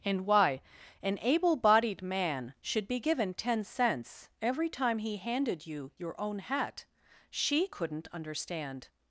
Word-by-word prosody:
And 195 Hz, -2 st, 0 dB
why 200 Hz, -10 st, +5 dB, 0.4 s
an 195 Hz, 0 st, -1 dB
able 330 Hz, +7 st, +4 dB
bodied 220 Hz, -4 st, +5 dB
man 170 Hz, -9 st, -2 dB
should 215 Hz, -3 st, -1 dB
be 250 Hz, 0 st, -1 dB
given 235 Hz, -, +1 dB
ten 225 Hz, +3 st, -1 dB
cents 215 Hz, -, -1 dB
every 260 Hz, +9 st, +1 dB
time 245 Hz, -6 st, 0 dB
he 215 Hz, -1 st, -3 dB
handed 235 Hz, -, -2 dB
you 145 Hz, -3 st, -8 dB
your 170 Hz, -2 st, -8 dB
own 210 Hz, -1 st, -3 dB
hat, 270 Hz, +8 st, -3 dB, 0.4 s
she 310 Hz, +6 st, +2 dB
couldn't 160 Hz, -, -6 dB
understand. 155 Hz, -4 st, -6 dB
210 Hz, 145 wpm, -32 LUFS, 170-245 Hz, 0.4 s, why